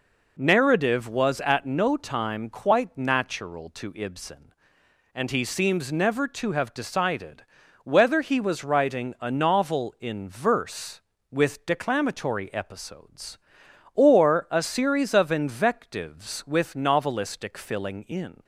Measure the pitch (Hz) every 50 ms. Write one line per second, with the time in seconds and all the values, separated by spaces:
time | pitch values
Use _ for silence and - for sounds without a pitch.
0 | _ _ _ _ _ _ _ - 131 156 180 226 269 277 262 180 143 123 120 123
1 | 117 117 110 127 131 139 139 - - 143 139 139 - 135 131 156 202 262 294 294
2 | - - 143 120 113 110 107 107 113 110 - - - 202 208 233 240 180 _ -
3 | 131 131 131 127 123 - - - 101 87 85 82 80 82 _ - - 104 85 107
4 | 104 98 90 87 - - 76 71 73 - _ _ _ _ _ _ _ _ _ _
5 | _ _ _ 127 127 123 135 131 120 - - - 190 196 190 180 135 127 151 160
6 | 180 226 220 247 285 269 - - - 214 156 147 135 117 _ - 113 - - 190
7 | 180 185 165 117 95 76 76 - - _ _ _ _ _ _ _ _ 127 135 180
8 | 226 240 302 320 285 - 277 254 208 196 165 - - 139 147 143 139 135 131 127
9 | 120 127 120 _ 120 123 127 139 156 165 180 196 190 147 160 139 123 110 - _
10 | 120 120 107 101 98 95 92 113 143 220 240 143 78 - - - - - - -
11 | _ _ _ _ _ _ 131 135 147 139 - - _ - 170 - - 233 254 285
12 | 302 254 - - - 139 113 101 98 - - 107 98 _ 98 - - - - 73
13 | 82 _ _ - - - - _ _ _ _ _ - - - - _ - _ -
14 | 269 294 269 190 160 147 156 170 - _ - 165 160 - - 247 254 277 277 285
15 | 277 202 - 202 180 147 165 151 147 139 117 117 196 233 240 _ - _ - 104
16 | 85 78 76 78 104 - - - - - 147 165 165 - - 135 139 143 139 151
17 | 139 147 127 110 101 - - - - 101 - - - - 117 101 98 98 98 101
18 | 107 - 160 185 170 101 - - _